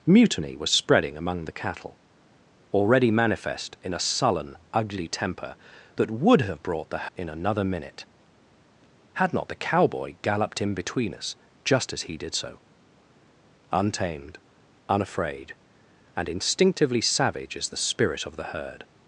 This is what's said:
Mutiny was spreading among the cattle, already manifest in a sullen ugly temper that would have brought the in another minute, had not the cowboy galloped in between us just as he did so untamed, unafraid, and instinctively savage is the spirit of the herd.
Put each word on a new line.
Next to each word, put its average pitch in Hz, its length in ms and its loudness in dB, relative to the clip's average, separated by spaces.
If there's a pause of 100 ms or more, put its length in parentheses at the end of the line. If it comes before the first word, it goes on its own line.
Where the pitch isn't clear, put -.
Mutiny 151 520 6
was 78 140 -4
spreading 80 440 4
among 87 300 -4
the 78 60 -10
cattle, - 480 -8 (720)
already 113 380 6
manifest 107 720 0
in 92 100 -4
a 87 60 -4
sullen 80 560 0 (180)
ugly 104 340 -2
temper - 480 -6 (420)
that 110 120 0
would 147 320 6
have 92 220 -4
brought 78 260 -4
the - 260 -6
in 87 120 -6
another 98 360 -2
minute, 82 400 -6 (1080)
had 185 180 0
not - 160 -2
the - 80 -8
cowboy 73 680 0
galloped 104 380 -2
in 101 140 -2
between 90 380 -4
us - 220 -10 (300)
just - 280 2
as 82 100 -8
he 80 140 -8
did 80 180 -8
so - 260 -8 (1080)
untamed, 85 680 -2 (500)
unafraid, 85 640 -2 (640)
and 87 100 -2
instinctively 123 760 2
savage 85 520 0
is - 140 -8
the - 80 -10
spirit - 480 -2
of 76 120 -10
the - 180 -8
herd. 67 300 -10 (220)